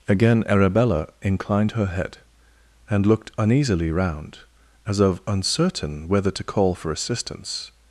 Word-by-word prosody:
Again 115 +3 +5
Arabella 100 -3 +3
inclined 100 +2 0
her 110 -3 0
head, 90 -1 -5 0.7
and 100 -1 +1
looked 110 +1 +2
uneasily 105 - +2
round, 85 -3 -4 0.5
as 100 0 -2
of 95 -3 +3
uncertain 95 - -1
whether 100 +1 +1
to 95 - -7
call 95 -4 +1
for 85 -3 -6
assistance. 75 - -5
100 Hz, 130 wpm, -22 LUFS, 90-110 Hz, 0.7 s, Again